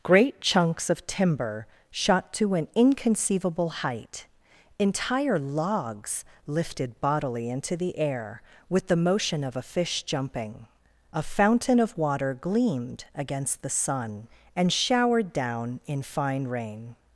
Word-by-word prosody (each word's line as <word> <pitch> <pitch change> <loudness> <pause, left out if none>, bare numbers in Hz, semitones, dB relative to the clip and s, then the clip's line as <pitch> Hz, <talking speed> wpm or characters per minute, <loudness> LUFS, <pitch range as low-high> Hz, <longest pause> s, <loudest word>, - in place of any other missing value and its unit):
Great 200 +11 +6
chunks 170 -3 +3
of 175 - 0
timber 125 - -1 0.2
shot 190 -2 +2
to 210 -3 +1
an 160 -4 -1
inconceivable 205 -8 +3
height; 125 -7 -6 0.5
entire 250 +4 +2
logs 145 - -3 0.2
lifted 145 -6 -4
bodily 140 -5 -1
into 140 +8 -4
the 180 +1 -3
air 125 -8 -3 0.3
with 185 +1 0
the 180 - +4
motion 175 -2 +2
of 130 -2 -6
a 130 - -4
fish 175 +7 -2
jumping; 125 -5 -5 0.5
a 160 - -1
fountain 235 - +4
of 225 -2 +1
water 140 -3 0
gleamed 175 - -1
against 140 -2 -3
the 135 - -7
sun 115 -6 -1 0.3
and 180 -1 +3
showered 240 -6 +3
down 120 -4 -4
in 145 -2 -4
fine 135 0 -3
rain. 115 -1 -8
155 Hz, 130 wpm, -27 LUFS, 125-190 Hz, 0.5 s, Great